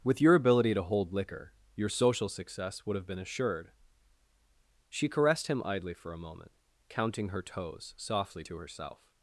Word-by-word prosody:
With 130 +1 +2
your 160 +4 +10
ability 120 -8 +6
to 100 -2 0
hold 95 0 -1
liquor, 95 -1 -6 0.2
your 105 0 -2
social 125 0 +3
success 95 0 -8
would 105 - -2
have 95 -2 -6
been 95 -1 -8
assured.” 95 - -4 1.2
She 150 - -1
caressed 150 +2 +3
him 140 -6 0
idly 95 -3 -4
for 85 0 -13
a 85 - -11
moment, 80 -1 -15 0.4
counting 110 -2 -2
her 95 0 -5
toes - - -10
softly 100 -6 -4
to - - -11
herself. - - -13
100 Hz, 170 wpm, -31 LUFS, 95-125 Hz, 1.2 s, your